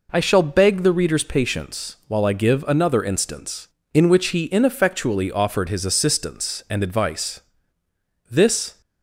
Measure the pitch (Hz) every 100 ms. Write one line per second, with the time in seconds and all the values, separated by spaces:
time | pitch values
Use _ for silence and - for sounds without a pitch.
0 | - 175 - 196 156 180 202 185 185 175
1 | 175 156 - 147 123 - 71 - - -
2 | _ 107 104 98 110 135 - 147 170 123
3 | 98 95 - 73 - - - _ _ 151
4 | 170 180 185 180 160 196 262 - 185 -
5 | 127 98 92 98 104 - 90 101 95 -
6 | 151 - 80 - - - _ 104 98 107
7 | 98 78 - - _ _ _ _ _ _
8 | _ _ _ 123 226 - - _ _ _